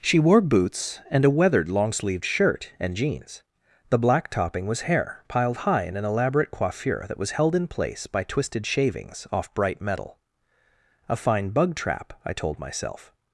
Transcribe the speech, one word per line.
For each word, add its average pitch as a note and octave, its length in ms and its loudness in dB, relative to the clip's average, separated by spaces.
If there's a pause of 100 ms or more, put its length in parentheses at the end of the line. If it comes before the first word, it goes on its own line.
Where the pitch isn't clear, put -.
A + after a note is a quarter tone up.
She - 180 4
wore F3+ 220 8
boots A2 580 0 (100)
and C3+ 140 4
a C#3+ 60 8
weathered C#3+ 400 4
long G2+ 240 0
sleeved F#2+ 320 -4
shirt - 560 0
and F2+ 160 -4
jeans. A2+ 480 -6 (460)
The B2 80 4
black B2 320 2
topping F2+ 360 -2
was A2 160 -4
hair, - 460 -2
piled B2 300 0
high D3 260 0
in F2 120 -8
an G#2 100 -4
elaborate B2+ 460 0
coiffure - 560 -4
that - 100 -6
was G2+ 140 -4
held D#3+ 220 2
in F3 140 0
place - 380 -4
by G2 180 -2
twisted A2+ 420 -4
shavings - 680 -2
off - 220 -4
bright G2 280 0
metal. G2 360 -6 (920)
A A#2 80 0
fine G2+ 340 0
bug D#3 260 0
trap, - 380 -6 (100)
I E2 100 -6
told D2+ 260 -4
myself. - 520 -10 (220)